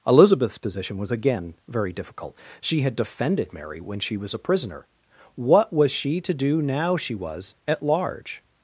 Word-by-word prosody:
Elizabeth's 130 - +7
position 100 -1 -6
was 100 +2 -5
again 115 -8 -1
very 105 -6 -3
difficult. - - -11 0.2
She 160 -2 0
had 135 -1 -1
defended 120 - -2
Mary 75 -1 -11
when 100 +4 -9
she 105 +2 -2
was 100 0 -6
a - - -6
prisoner, 175 - -2 0.5
what 155 - +5
was 150 -4 +4
she 145 +4 0
to 180 0 -2
do 145 +2 +1
now 150 +6 0
she 135 -7 -4
was 90 0 -4
at 155 0 -1
large 155 +5 -2
125 Hz, 175 wpm, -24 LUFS, 100-155 Hz, 0.5 s, Elizabeth's